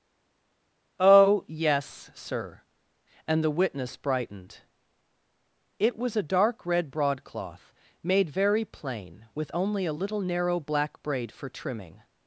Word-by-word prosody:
"Oh, 195 +1 +9
yes, 150 -3 -2
sir," - - -7 0.6
and 160 0 +2
the 155 - +2
witness 140 -6 -1
brightened. 120 -9 -4 1.2
"It 225 +2 +2
was 245 -1 -3
a 210 - +1
dark 195 +8 +1
red 175 -4 0
broadcloth, 140 -2 -4 0.3
made 190 0 +2
very 205 +7 +1
plain, 110 - -10
with 155 -1 -5
only 190 +2 -1
a 160 - -1
little 200 +6 -3
narrow 175 -1 0
black 150 -1 -2
braid 130 -7 -4
for 135 - -10
trimming." 110 - -9
160 Hz, 120 wpm, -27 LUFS, 135-195 Hz, 1.2 s, Oh